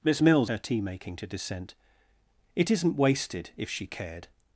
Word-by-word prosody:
Miss 155 -1 +3
Mills 155 -7 +7
her 115 -1 -2
tea 115 +1 -2
making 95 -2 -8
to - - -9
dissent. 95 -2 -8 0.8
"It 175 - +3
isn't 175 -7 +3
wasted 135 -10 +1
if - - -6
she - - -5
cared. 85 +1 -10
115 Hz, 170 wpm, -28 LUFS, 90-155 Hz, 0.8 s, Mills